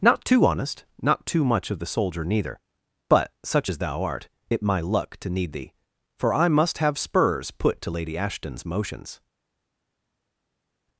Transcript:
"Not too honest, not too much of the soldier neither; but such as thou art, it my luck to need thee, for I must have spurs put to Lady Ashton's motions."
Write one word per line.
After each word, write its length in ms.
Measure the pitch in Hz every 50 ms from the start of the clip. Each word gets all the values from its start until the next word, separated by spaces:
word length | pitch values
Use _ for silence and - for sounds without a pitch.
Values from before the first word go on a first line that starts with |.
| 180
"Not 220 | 233 - - -
too 200 | - 254 254 170
honest, 400 | 95 78 78 131 - - - - _ _ -
not 240 | - 139 151 - _
too 200 | - - 165 143
much 240 | 131 120 104 - -
of 100 | 104 80
the 60 | 85
soldier 400 | - - 120 104 92 82 85 80
neither; 340 | 85 107 110 85 67 53 - _ _ _ _ _ _ _ _ _
but 240 | _ 151 95 - - _ _ -
such 260 | - - 151 -
as 120 | - 85 71
thou 240 | 87 78 71 78
art, 260 | 92 87 69 60 - _ _ _ _ _
it 140 | 117 -
my 180 | 104 104 98 87
luck 360 | 82 87 107 104 117 _ -
to 120 | - - 95
need 240 | 90 95 92 82
thee, 200 | 73 73 65 - _ _ _ _ _ _ _ _ _
for 160 | _ - 117
I 140 | 98 135 170 175
must 300 | 156 151 160 170 - -
have 180 | 160 151 143
spurs 540 | - - - - 190 156 101 80 67 67 -
put 300 | - _ - 139 - -
to 100 | - 92
Lady 280 | 85 85 82 80 78
Ashton's 480 | 82 98 101 - - - 76 64 - -
motions." 560 | 82 85 101 107 - - - - - - _ _ _ _ _ _ _ _ _ _ _ _ _ _ _ _ _ _ _ _ _ _ _ _ _ _ _ _ _ _ _ _ _ _ _ _